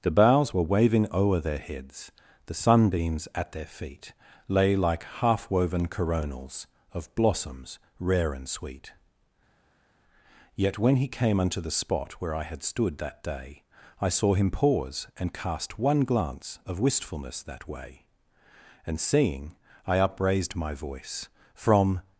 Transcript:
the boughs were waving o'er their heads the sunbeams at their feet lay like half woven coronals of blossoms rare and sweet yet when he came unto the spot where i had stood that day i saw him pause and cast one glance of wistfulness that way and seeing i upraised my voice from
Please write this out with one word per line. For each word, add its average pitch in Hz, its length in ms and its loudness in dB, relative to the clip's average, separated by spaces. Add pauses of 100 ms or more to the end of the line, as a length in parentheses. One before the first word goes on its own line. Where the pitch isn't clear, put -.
the 82 80 2
boughs 117 440 6
were 92 80 2
waving 107 500 4
o'er 98 280 2
their 76 180 -4
heads - 540 -12 (340)
the - 80 -8
sunbeams 87 800 2
at 90 160 -4
their 76 140 -10
feet - 480 -14 (340)
lay 98 280 4
like 85 280 2
half - 480 0
woven 90 360 2
coronals 76 800 -4 (260)
of 85 220 -10
blossoms 82 640 -2 (200)
rare 87 320 2
and 65 160 -10
sweet - 460 -12 (1600)
yet 98 220 0
when 123 200 4
he 131 100 0
came 107 320 0
unto 92 220 0
the 80 100 -6
spot - 420 -4
where 80 220 -6
i 78 80 -4
had 80 200 -10
stood 92 360 -2
that - 240 -10
day 69 400 -10 (360)
i 98 100 0
saw 101 260 2
him 95 160 2
pause 80 560 0 (100)
and 90 160 -4
cast - 460 -8
one 143 220 2
glance 92 680 -2
of 90 120 -6
wistfulness 80 640 -4
that 65 240 -16
way 65 380 -14 (800)
and 80 140 -4
seeing 80 560 0 (320)
i 92 120 2
upraised 95 560 0
my 78 200 -4
voice 69 540 -12 (260)
from 98 460 4 (200)